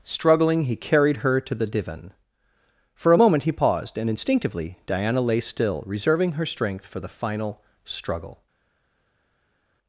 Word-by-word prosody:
Struggling 160 0 +3
he 125 -5 -2
carried 145 +2 +3
her 130 -2 +2
to 135 - -6
the 110 -1 -2
divan. 90 -7 -7 0.8
For 170 - +4
a 170 - +7
moment 195 -11 +6
he 160 - +1
paused, - - -1
and 110 +1 -2
instinctively 105 - -2
Diana 110 +7 0
lay 115 -1 +1
still, 110 -3 -2
reserving 155 - 0
her 165 +2 -3
strength 100 -9 -4
for 100 - -10
the - - -10
final 105 -2 -6 0.2
struggle. - - -8
120 Hz, 145 wpm, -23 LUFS, 105-160 Hz, 0.8 s, a